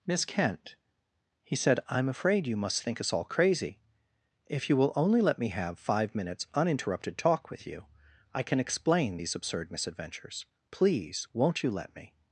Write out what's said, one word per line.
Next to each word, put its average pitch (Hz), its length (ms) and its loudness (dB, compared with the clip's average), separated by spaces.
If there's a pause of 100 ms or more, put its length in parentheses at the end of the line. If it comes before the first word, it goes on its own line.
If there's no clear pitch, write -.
"Miss 175 180 0
Kent," - 500 -2 (680)
he - 120 -2
said, 127 320 4
"I'm 131 220 0
afraid 180 380 0
you 113 100 0
must 101 240 -2
think 117 180 -6
us - 140 -2
all 85 120 0
crazy. 165 540 0 (680)
If - 240 -6
you 147 60 6
will 135 200 4
only 208 260 4
let 175 160 2
me 117 120 -2
have 87 280 -4
five 107 380 0
minutes' 92 380 -6
uninterrupted 131 640 -2
talk 165 320 2
with - 160 -12
you, 78 200 -12 (480)
I 135 80 -2
can 131 180 0
explain 127 580 0
these 85 180 -6
absurd 87 380 -6
misadventures. - 760 -10 (240)
Please, 135 640 0
won't 151 300 2
you 127 80 0
let - 240 -8
me?" - 180 -18 (180)